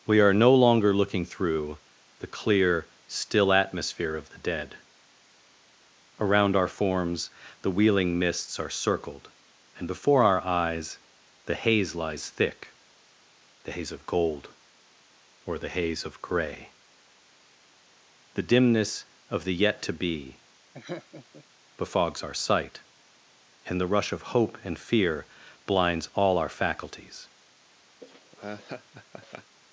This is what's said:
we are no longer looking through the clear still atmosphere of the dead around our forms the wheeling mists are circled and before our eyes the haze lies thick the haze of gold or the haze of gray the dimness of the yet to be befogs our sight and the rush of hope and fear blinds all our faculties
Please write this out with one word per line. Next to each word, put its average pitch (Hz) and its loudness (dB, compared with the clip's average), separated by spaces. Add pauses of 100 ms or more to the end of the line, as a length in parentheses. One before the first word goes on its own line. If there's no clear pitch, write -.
we 107 4
are 101 6
no 117 6
longer 117 6
looking 98 0
through 78 -2 (420)
the - -10
clear 92 2 (160)
still 98 2
atmosphere 87 0
of 76 -10
the - -20
dead 78 -6 (1400)
around 101 2
our 92 2
forms 90 -2 (320)
the 98 -2
wheeling 95 2
mists 87 -2
are 78 -6
circled 78 -6 (460)
and 90 -8
before 127 2
our 95 4
eyes 82 -2 (480)
the 85 -4
haze 101 0
lies 78 -8
thick - -4 (920)
the - -12
haze 82 -8
of 78 -12
gold 80 -2 (880)
or 82 -6
the 76 -8
haze 82 -4
of - -12
gray 80 -6 (1600)
the 98 -4
dimness 117 4 (240)
of 101 -4
the 92 -2
yet 101 0
to - -4
be 78 -6 (1400)
befogs 87 -2
our 73 -10
sight - -2 (840)
and 90 -2
the 90 -2
rush 101 0
of - -10
hope 117 0
and 87 -8
fear 87 0 (380)
blinds 87 0
all 98 4
our 78 0
faculties - -8 (2500)